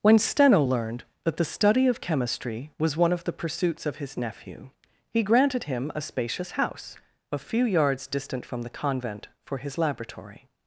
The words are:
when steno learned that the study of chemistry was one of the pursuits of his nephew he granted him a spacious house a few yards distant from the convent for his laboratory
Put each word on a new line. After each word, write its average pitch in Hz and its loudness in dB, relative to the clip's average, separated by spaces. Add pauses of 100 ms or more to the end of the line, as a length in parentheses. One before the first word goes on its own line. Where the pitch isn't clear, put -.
when 220 8
steno 220 6
learned 120 -2 (200)
that 147 -2
the 170 0
study 214 2
of 247 2
chemistry 127 -2
was 147 0
one 170 4
of 170 -2
the 156 -2
pursuits - -4
of 143 -4
his 143 -8
nephew 117 -8 (420)
he 226 2
granted 247 2
him 135 -4
a - -4
spacious - -6
house - -6 (340)
a 147 -4
few 240 -2
yards 147 0
distant 131 -6
from 120 -6
the 120 -8
convent 123 -4 (160)
for 135 -8
his 131 -8
laboratory 117 -6 (180)